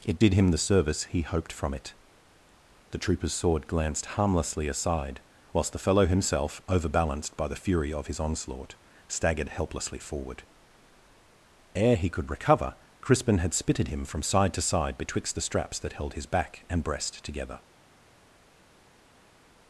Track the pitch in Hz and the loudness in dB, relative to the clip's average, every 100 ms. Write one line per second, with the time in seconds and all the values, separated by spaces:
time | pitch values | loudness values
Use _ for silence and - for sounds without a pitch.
0 | - 85 110 95 92 80 - 98 76 76 | -2 6 6 8 6 4 4 4 4 -2
1 | - 90 76 82 - - 73 69 - - | -2 -2 0 -4 -4 -6 -6 -6 -12 -20
2 | _ _ _ _ _ _ _ - _ - | _ _ _ _ _ _ _ -20 _ -4
3 | - 87 85 - 90 80 - 85 78 71 | 0 0 0 0 2 2 0 0 0 -2
4 | - - 101 90 82 - 73 69 92 82 | -4 0 2 2 0 -4 -4 -2 -2 -2
5 | 69 65 - - - 82 - - - 95 | -4 -10 -18 -20 -2 -2 0 -2 2 4
6 | 92 92 - 73 73 - - 92 80 82 | 6 4 2 0 -2 -6 0 0 2 2
7 | 80 71 - - 76 67 - 87 73 76 | 0 -2 -8 -6 -6 -4 0 0 0 -4
8 | 69 78 78 78 - 64 - - - - | -8 -4 -2 -2 -6 -12 -12 -18 -20 -20
9 | - - 82 80 76 - 80 - - - | -10 -2 0 0 -4 -4 -6 -4 -8 -10
10 | - 73 65 62 - _ _ _ _ _ | -10 -8 -8 -12 -16 _ _ _ _ _
11 | _ - _ _ _ _ _ 92 117 113 | _ -20 _ _ _ _ _ 2 4 4
12 | 90 - 67 69 - 151 65 - - _ | 2 -2 -6 -4 2 2 2 -8 -20 _
13 | - 127 - 98 87 - - 143 98 73 | 2 2 4 2 2 -2 -2 0 -2 -4
14 | 69 78 - 98 95 - - 90 71 65 | -6 -6 0 2 2 0 -2 0 -2 -4
15 | - - - - - 95 - - - - | -6 -6 -6 -6 -2 -4 -4 -8 -8 -6
16 | 73 - 73 92 - - - 85 78 69 | -8 -8 -2 -2 -2 -10 -4 -2 -2 -4
17 | - - - 73 65 67 _ _ _ _ | -6 -10 -10 -8 -10 -12 _ _ _ _
18 | _ _ _ _ _ _ _ _ _ _ | _ _ _ _ _ _ _ _ _ _
19 | _ _ _ _ _ _ | _ _ _ _ _ _